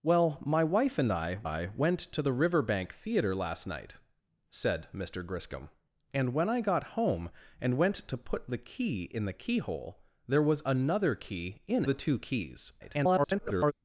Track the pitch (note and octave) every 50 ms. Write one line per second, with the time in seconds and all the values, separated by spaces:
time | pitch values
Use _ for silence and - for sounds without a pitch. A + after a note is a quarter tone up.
0 | - D#3 E3+ F3 E3+ D#3+ D3 - - - D3+ D#3+ D#3+ D#3 F3 G#3+ C4+ C4+ - -
1 | C3+ A2+ F#2+ E2 E2 E2+ F#2 G#2 - D#2 D#2 D#2+ F2 F#2+ G#2 - C#3 E3+ F3+ E3+
2 | - - - - C#3 C#3 B2+ B2 D#3 F3 E3+ D#3+ A#2+ G#2 G#2+ F#2+ F2+ - - -
3 | - G#3+ A#3+ G#3 A#2+ G2 F#2+ F#2+ F2+ E2 E2 - - F#2+ D#2+ C2 G1+ - - -
4 | _ _ _ _ _ _ _ _ _ _ - - - A#2 F2 D#2+ D#2 - - F#2+
5 | F#2 - - F#2 F2+ F2 F#2 E2+ - - - C2+ C2+ C#2+ _ _ _ _ _ _
6 | _ _ - C#3 C3 B2 A#2+ D3 E3+ G#3 A#3+ B3 G#3+ G#3 F3+ C#3+ - - - A3+
7 | A#3 F#3+ G#2+ E2+ E2+ E2+ - - - - - - - B2+ B2 C3 E3+ G3 G3 -
8 | - - - - - - - G3 - - B2 A#2 - - - - B3 A3 B2+ F#2
9 | F2 - - A2+ G#2 G2 F#2 - - - A#3+ A3+ - - E2+ C#2 B1+ E2+ - _
10 | - _ _ _ _ - C3 D3+ D3+ D3+ D#3 C#3+ - C3 C3+ C3 C3 C#3+ F3 G#3
11 | G3+ D#3 A2 - - - G#2 F2 E2+ F2+ F#2+ - _ - A#3 B3 D3+ C#3 C#3 C#3
12 | - D#3+ C3+ A2 - - C#3 A#2 E2+ C2+ - - - - - - - - - D3
13 | C#3 F#3 F#3 F#3 C#3+ - G3 G3+ - G3+ G3+ F3+ D#3+ D3 - _